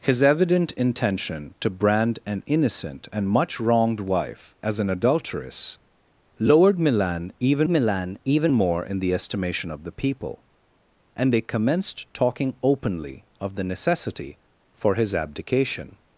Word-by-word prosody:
His 135 Hz, -1 st, +4 dB
evident 175 Hz, +4 st, +4 dB
intention 100 Hz, -, -2 dB
to 110 Hz, -, 0 dB
brand 105 Hz, +4 st, +1 dB
an 105 Hz, -2 st, -5 dB
innocent 150 Hz, -6 st, -1 dB
and 105 Hz, -2 st, -2 dB
much 105 Hz, -, +1 dB
wronged 115 Hz, -1 st, +2 dB
wife 95 Hz, -3 st, -4 dB
as 105 Hz, 0 st, -1 dB
an 100 Hz, -2 st, 0 dB
adulteress 95 Hz, -1 st, 0 dB, 0.6 s
lowered 170 Hz, -, +6 dB
Milan 95 Hz, -, 0 dB
even 145 Hz, +5 st, +2 dB
Milan 100 Hz, -, 0 dB
even 150 Hz, +3 st, +2 dB
more 90 Hz, -8 st, +2 dB
in 100 Hz, -1 st, -5 dB
the 90 Hz, -1 st, 0 dB
estimation 90 Hz, -2 st, -1 dB
of 75 Hz, 0 st, -11 dB
the 85 Hz, -, -10 dB
people, 135 Hz, -1 st, -5 dB, 0.7 s
and 130 Hz, +1 st, +2 dB
they 115 Hz, -, +4 dB
commenced 115 Hz, -, -1 dB
talking 130 Hz, +1 st, -1 dB
openly 95 Hz, -, -2 dB, 0.2 s
of 100 Hz, 0 st, -7 dB
the 95 Hz, -, -4 dB
necessity 95 Hz, -, -1 dB, 0.4 s
for 100 Hz, -, +1 dB
his 110 Hz, -2 st, +1 dB
abdication. 125 Hz, -, -2 dB
110 Hz, 135 wpm, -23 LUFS, 95-135 Hz, 0.7 s, lowered